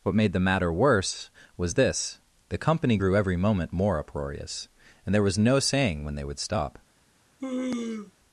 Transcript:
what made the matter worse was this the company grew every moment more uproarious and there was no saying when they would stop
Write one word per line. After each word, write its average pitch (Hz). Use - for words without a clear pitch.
what 92
made 104
the 95
matter 92
worse 104
was 90
this -
the 98
company 147
grew 95
every 98
moment 92
more 90
uproarious 71
and 95
there 104
was 98
no 123
saying 104
when 73
they 71
would 71
stop -